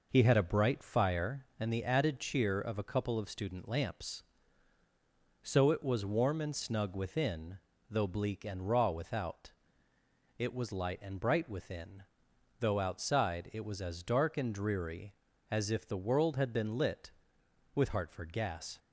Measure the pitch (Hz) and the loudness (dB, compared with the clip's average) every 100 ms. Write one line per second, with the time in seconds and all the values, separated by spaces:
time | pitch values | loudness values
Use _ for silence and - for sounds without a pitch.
0 | _ 131 120 113 87 104 107 - - 120 | _ 6 8 6 6 4 4 2 -2 2
1 | 95 87 92 139 - - - 113 - 127 | 4 2 0 -4 -12 -4 -2 0 2 2
2 | 151 131 - 139 104 98 - 101 - 131 | 2 0 -2 2 2 2 -2 -4 -2 -2
3 | 123 113 101 - 98 90 - 127 110 - | 0 -4 -4 -6 -6 -6 -4 -2 -2 -6
4 | - - _ _ _ _ _ _ _ _ | -12 -12 _ _ _ _ _ _ _ _
5 | _ _ _ _ - 143 139 131 139 120 | _ _ _ _ 2 6 6 4 0 -2
6 | 101 107 131 156 151 143 - 110 104 98 | 0 2 2 0 -4 -6 -2 -2 0 -2
7 | 95 156 139 80 82 92 _ _ _ 107 | -4 -2 -2 -2 -8 -12 _ _ _ 0
8 | 101 101 104 98 107 92 95 123 110 82 | 0 0 -2 -2 -6 -6 0 2 2 0
9 | 82 110 87 - - _ _ _ _ _ | -4 -4 -4 -8 -18 _ _ _ _ _
10 | _ _ _ - 123 123 120 95 90 87 | _ _ _ -6 -4 -4 -6 -4 -4 -4
11 | 98 95 113 165 - 95 - 87 82 98 | -8 -4 0 0 0 -10 -8 -10 -10 -16
12 | 98 _ _ _ _ _ 113 101 92 - | -20 _ _ _ _ _ 0 2 0 -2
13 | - 143 101 85 85 110 107 98 90 85 | 0 2 2 -2 -6 -8 -6 -4 -6 -6
14 | 85 123 156 - 123 101 104 98 82 85 | 0 2 2 0 -4 -2 0 0 -2 -6
15 | 101 _ _ _ _ 110 101 110 - 98 | -12 _ _ _ _ -4 0 -2 -2 -4
16 | 98 135 165 135 135 113 107 117 135 - | 0 2 2 0 -2 0 -2 0 -2 -2
17 | - - _ _ _ _ _ - 131 104 | -14 -20 _ _ _ _ _ 0 0 0
18 | 85 - 82 110 104 82 - - _ | -4 -10 -8 -4 -4 -4 -12 -14 _